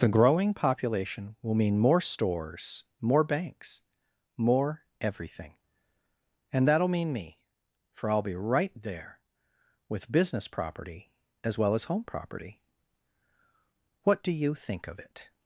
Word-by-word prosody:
The 115 -3 +5
growing 165 - +6
population 110 - -2
will 110 -2 -1
mean 105 -2 +3
more 130 +12 +6
stores, 85 - +1 0.2
more 145 +7 +4
banks, 150 +1 -4 0.5
more 135 +7 +2 0.2
everything. 95 -6 -7 1.0
And 130 +2 +4
that'll 160 +4 +5
mean 170 -3 -1
me, 85 - -9 0.4
for 110 - -6
I'll 105 -1 +2
be 95 -3 -6
right 130 - +1
there 90 -7 -10 0.7
with - - -6
business 160 - +3
property - - -9 0.3
as 115 0 -1
well 105 -1 +3
as 115 - +2
home 205 +7 -3
property. - - -11 1.4
What 205 0 +3
do 180 - 0
you 150 -3 0
think 100 - -8
of - - -12
it?" - - -18
120 Hz, 130 wpm, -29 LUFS, 105-155 Hz, 1.4 s, growing